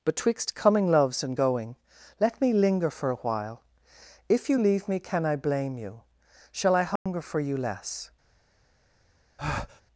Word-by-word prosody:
Betwixt 220 +9 0
coming 210 -3 +4
loves 145 -5 +4
and 130 -3 -5
going, 125 -3 0 0.5
let 225 +3 +1
me 255 -3 +4
linger 195 -5 +3
for 135 -1 -3
a 125 - -3
while! 110 - -5 0.6
If 245 +6 +2
you 275 - +4
leave 200 -3 +2
me 190 -1 -1
can 175 -3 -2
I 150 -1 +1
blame 135 -2 -2
you? 115 0 -12 0.5
Shall 185 -1 +3
I 180 - +4
hunger 175 0 -4
for 155 - -4
you 140 -2 -2
less 120 -7 -6
155 Hz, 150 wpm, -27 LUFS, 130-195 Hz, 0.6 s, coming